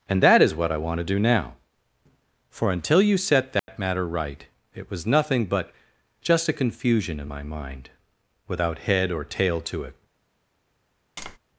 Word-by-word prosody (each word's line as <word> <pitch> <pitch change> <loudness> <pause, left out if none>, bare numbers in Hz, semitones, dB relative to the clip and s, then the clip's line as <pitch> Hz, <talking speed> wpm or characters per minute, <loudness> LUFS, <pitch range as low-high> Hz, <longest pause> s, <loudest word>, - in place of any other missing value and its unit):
And 95 -1 0
that - - +9
is - - +5
what 85 0 -1
I 80 - -1
want 85 +2 -4
to 85 - -3
do 95 +3 -1
now, 105 - +2 0.9
for - - -1
until 145 - +3
you 205 -1 +4
set 145 -8 +2
that - - -4
matter 90 -2 -2
right 80 -4 -6 0.3
it - - -13
was 85 - -7
nothing 135 -1 +2
but - - -3 0.5
just 165 0 +2
a 155 - +2
confusion 115 - -1
in 70 0 -10
my 70 0 -9
mind, 70 -3 -11 0.6
without 85 -2 -3
head 95 -1 +1
or 80 -3 -4
tail 85 +1 -1
to - - -6
it." - - -16
90 Hz, 165 wpm, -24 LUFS, 80-120 Hz, 0.9 s, that